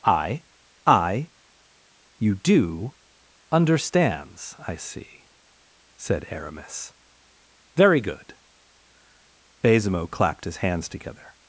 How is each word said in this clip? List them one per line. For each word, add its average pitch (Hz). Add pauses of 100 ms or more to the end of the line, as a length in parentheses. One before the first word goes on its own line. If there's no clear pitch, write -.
"I 87 (420)
I" 110 (840)
"You 107
do 101 (560)
understands, 160 (120)
I 85
see," - (680)
said 73
Aramis. 76 (840)
"Very 175
good." 85 (1300)
Baisemeaux 101
clapped -
his 87
hands 87
together. - (120)